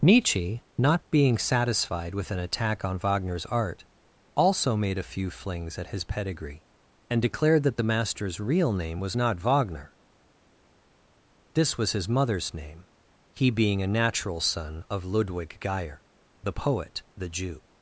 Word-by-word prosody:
Nietzsche, 120 - +6 0.2
not 150 +7 +4
being 140 -6 +6
satisfied 105 -8 +1
with 100 0 -4
an 95 - -2
attack 110 +4 -1
on 95 -1 -2
Wagner's 95 -3 -1
art, 120 -3 -2 0.5
also 180 - +4
made 100 -2 0
a 90 -4 -6
few 95 -1 -4
flings 85 -2 -8
at 90 0 -8
his 95 -3 -4
pedigree, 80 -8 -7 0.4
and 120 -1 +1
declared 155 +6 +4
that 140 -4 +1
the 115 - +1
Master's 110 -4 -1
real 140 - +2
name 85 -2 -4
was 95 +5 -3
not 120 -6 +1
Wagner: 95 - 0 1.6
this 160 -5 +3
was 110 -3 +1
his 105 -1 -2
mother's 115 - +1
name, 80 +2 -13 0.5
he 130 - +3
being 105 -4 +2
a 95 - -1
natural 105 -5 +1
son 80 +1 -1
of 100 -3 -4
Ludwig 90 -5 -2
Geyer, 90 -7 -4 0.4
the - - -2
poet - - -3
the 90 -2 -7
Jew. 90 0 -6
100 Hz, 150 wpm, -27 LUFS, 90-120 Hz, 1.6 s, Nietzsche